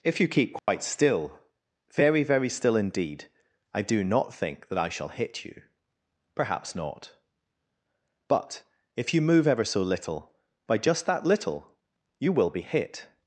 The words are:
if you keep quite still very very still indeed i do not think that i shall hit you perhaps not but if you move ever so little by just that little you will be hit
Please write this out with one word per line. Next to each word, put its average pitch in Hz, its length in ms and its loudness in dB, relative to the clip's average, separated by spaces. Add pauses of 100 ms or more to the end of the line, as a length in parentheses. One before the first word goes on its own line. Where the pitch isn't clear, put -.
if 165 160 -2
you 175 80 4
keep 139 240 2
quite - 300 -2
still 101 560 0 (560)
very 151 300 4
very 135 260 2
still 117 280 2
indeed 92 480 -2 (480)
i 104 80 -2
do 101 240 0
not 107 280 0
think 76 360 -8
that 92 100 -2
i 85 100 -2
shall 76 200 -8
hit - 360 -8
you - 160 -16 (760)
perhaps - 400 -4
not - 380 -8 (1120)
but - 360 -2 (340)
if - 160 -4
you 165 80 4
move 160 260 6
ever 113 180 4
so 98 180 0
little 87 480 -4 (360)
by 113 100 2
just 160 280 0
that 180 200 -2
little 156 520 -2 (420)
you 180 140 0
will 120 160 4
be 87 140 -6
hit - 460 -4 (180)